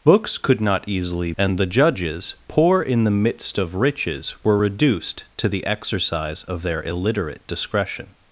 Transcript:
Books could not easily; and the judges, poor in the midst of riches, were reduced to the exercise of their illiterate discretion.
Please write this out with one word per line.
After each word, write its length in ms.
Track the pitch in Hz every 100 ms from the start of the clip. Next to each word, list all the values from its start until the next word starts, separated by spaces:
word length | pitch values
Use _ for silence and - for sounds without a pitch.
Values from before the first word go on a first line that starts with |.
Books 340 | 151 208 220 -
could 220 | - 110
not 280 | 107 95 -
easily; 440 | 95 90 87 87 82
and 220 | 98 92
the 80 | 95
judges, 680 | 107 156 117 85 82 - - -
poor 340 | - 170 185
in 240 | 156 117
the 60 | 110
midst 480 | 104 110 - - -
of 160 | 87
riches, 600 | 92 135 139 - 71 - -
were 160 | 107 104
reduced 680 | 104 98 147 90 - - - -
to 100 | 104
the 180 | 95 -
exercise 760 | 107 - 98 - 82 78 78
of 180 | - 87
their 200 | 87 80
illiterate 640 | - 90 98 110 78 - -
discretion. 640 | 85 - 104 98 - 92 _ _